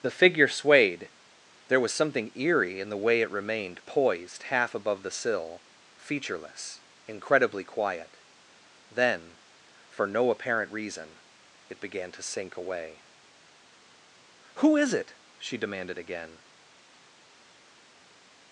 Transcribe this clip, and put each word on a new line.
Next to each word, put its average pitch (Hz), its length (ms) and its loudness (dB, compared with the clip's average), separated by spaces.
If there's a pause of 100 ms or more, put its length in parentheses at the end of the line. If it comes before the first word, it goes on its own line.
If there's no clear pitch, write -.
The 123 100 -2
figure 160 360 6
swayed. 107 640 4 (560)
There 131 120 4
was 117 140 2
something 135 420 -2
eerie 120 440 0
in 98 100 -6
the 101 140 -4
way 117 180 4
it 107 80 0
remained 101 560 -6
poised 95 580 0
half 123 300 -2
above 104 300 -4
the 95 100 -6
sill, 85 500 -4 (360)
featureless, - 840 -10 (240)
incredibly 110 600 0
quiet. 95 540 -4 (680)
Then, 92 480 0 (500)
for 104 200 -2
no 117 220 2
apparent 110 420 -2
reason, 92 480 -10 (500)
it - 120 -14
began 92 320 -8
to - 100 -16
sink 92 340 -10
away. 87 480 -8 (1500)
"Who 302 200 6
is 285 180 2
it?" - 220 -4 (200)
she - 220 -10
demanded 95 400 -6
again. 82 440 -12 (2000)